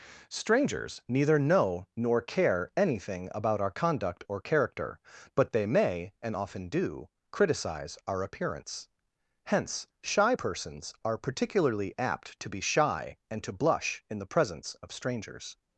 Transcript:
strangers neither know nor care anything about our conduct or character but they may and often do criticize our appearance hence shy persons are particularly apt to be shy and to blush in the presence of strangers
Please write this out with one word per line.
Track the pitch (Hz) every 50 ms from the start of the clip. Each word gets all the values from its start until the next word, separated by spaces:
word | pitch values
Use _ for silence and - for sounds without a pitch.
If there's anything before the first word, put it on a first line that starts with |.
| - - - - - _
strangers | - - - - 220 262 294 - 95 65 55 - - - _
neither | - 123 135 143 143 156
know | 147 139 143 180 190 123 95 87 90 98 _ _
nor | - 117 117 117 117 117
care | - - 190 180 131 95 87 90 - _
anything | - 202 180 127 98 - - 95 90 90 92 -
about | 107 107 110 107 101
our | 98 98
conduct | - - 170 170 160 110 98 90 87 _ -
or | - 101 101
character | _ - 156 151 123 104 _ - 82 - - _ _ - - - - - _
but | - 131 -
they | - 113 101
may | 104 131 202 220 127 90 85 87 101 _ _ -
and | 117 107
often | 90 101 - - 98 92 85
do | - 175 185 101 76 64 65 _ _ _ _ _
criticize | - - 202 170 135 - - 95 80 76 71 78 - - _
our | - 98 92 95
appearance | 98 - - 180 147 87 69 - - - - - _ _ _ _ _ _ _ _ _ _ _ _
hence | - 214 175 - - - - - _ _ _
shy | - - - 208 202 233
persons | 254 - - 107 85 - - 82 73 76 - - - _ -
are | 110 113 -
particularly | - 143 131 - 240 226 - 202 160 131 110 101 101 95 - -
apt | 123 113 82 - - - - _
to | - 113
be | 104 95
shy | 90 - - 156 151 135 92 76 - - - _ _ _
and | 113 110
to | - -
blush | 101 92 139 160 135 - - - - - _ _
in | 107 104
the | 98 -
presence | - 170 151 - 82 - - - -
of | _ - -
strangers | - - - 127 123 117 92 - 62 60 - - - _ _ _ _